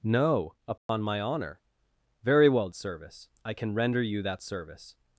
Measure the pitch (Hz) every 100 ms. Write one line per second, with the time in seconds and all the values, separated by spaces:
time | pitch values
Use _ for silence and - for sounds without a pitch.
0 | 107 117 156 131 78 _ - 113 - 110
1 | 107 104 107 156 80 78 _ _ _ _
2 | _ _ 117 147 147 123 98 - 101 82
3 | 80 - - _ 110 110 113 104 120 123
4 | 117 104 98 92 - 98 78 76 - _
5 | _